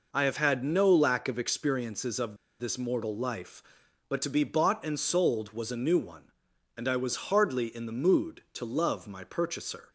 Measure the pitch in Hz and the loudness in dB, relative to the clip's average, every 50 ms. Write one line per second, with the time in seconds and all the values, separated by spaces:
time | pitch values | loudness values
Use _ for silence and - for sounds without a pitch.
0 | _ _ - 139 143 139 123 - 151 143 139 127 123 147 160 185 202 196 185 160 | _ _ -2 0 0 0 0 2 2 2 2 2 0 0 2 4 6 6 6 6
1 | 147 131 127 120 - - 117 123 120 - - - - 147 135 127 120 117 104 - | 6 4 2 0 0 -2 -4 -2 -2 -2 -4 -2 0 0 0 0 -4 -6 -6 -4
2 | - 123 113 - 120 110 104 - _ _ _ _ 123 113 - 127 123 120 123 120 | -4 -4 -2 -2 -4 -4 -6 -14 _ _ _ _ -6 -6 -4 -4 -2 -2 -2 -2
3 | 110 110 104 107 127 127 117 95 90 - - - _ - - _ _ _ _ _ | -2 -4 -4 -2 -2 -2 -4 -4 -8 -12 -16 -18 _ -20 -20 _ _ _ _ _
4 | _ _ 139 135 - 143 131 147 143 123 - 156 160 185 214 - - 156 151 143 | _ _ -4 -2 -2 0 0 0 0 2 2 2 2 2 0 0 -4 -4 -2 -2
5 | - - - 180 185 151 120 110 110 - - 113 113 107 123 117 123 151 180 165 | -2 0 2 4 4 4 2 0 -4 -6 -6 -6 -6 -4 -4 -2 0 2 2 2
6 | 110 87 82 76 - _ _ _ _ _ _ _ _ _ _ - 120 127 127 127 | 0 -2 -12 -18 -20 _ _ _ _ _ _ _ _ _ _ -6 -2 -2 0 0
7 | 127 123 - - - - 190 208 208 175 131 127 120 113 113 117 117 113 113 120 | 0 -2 -2 -4 -2 2 4 4 4 4 2 -2 -2 -2 -4 -6 -6 -6 -4 0
8 | 147 180 185 139 104 - - - _ _ _ - 123 113 120 151 170 156 117 95 | 4 4 4 4 2 -2 -8 -14 _ _ _ -8 -6 -4 -2 0 0 0 0 -2
9 | - 104 98 95 92 _ - - 170 165 - 131 - - - - - - | -6 -12 -12 -12 -14 _ -2 -2 -2 -2 -4 -8 -8 -8 -10 -10 -12 -18